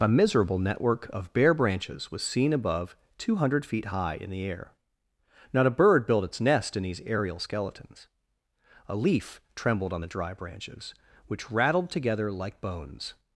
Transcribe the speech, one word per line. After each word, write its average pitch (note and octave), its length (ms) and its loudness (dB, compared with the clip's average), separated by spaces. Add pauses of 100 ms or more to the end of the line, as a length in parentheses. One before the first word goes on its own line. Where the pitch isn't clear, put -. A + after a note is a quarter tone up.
A A2 60 2
miserable A2+ 500 4
network G#2+ 560 0
of F#2 180 -8
bare D3 220 6
branches G2+ 560 -2
was - 140 -8
seen C#3 300 0
above F2+ 420 -2 (220)
two A3+ 180 0
hundred C#3+ 300 0
feet A2 200 -4
high F#2+ 300 -4
in G2 140 -10
the F#2+ 160 -6
air. F2+ 260 -8 (800)
Not C3 140 4
a C3 40 6
bird D#3+ 360 6
built G#2+ 180 4
its - 160 -8
nest A#2+ 380 2
in F#2+ 60 -2
these F2+ 180 -6
aerial G#2 360 -2
skeletons; - 720 -8 (800)
a G2+ 80 -4
leaf B2+ 460 0 (140)
trembled F#2+ 360 0
on E2+ 100 -4
the E2+ 60 -6
dry F2+ 300 -6
branches, - 580 -14 (320)
which - 240 -8
rattled D3+ 400 2
together A2 420 -2
like F#2+ 300 -8
bones. F2 540 -10 (220)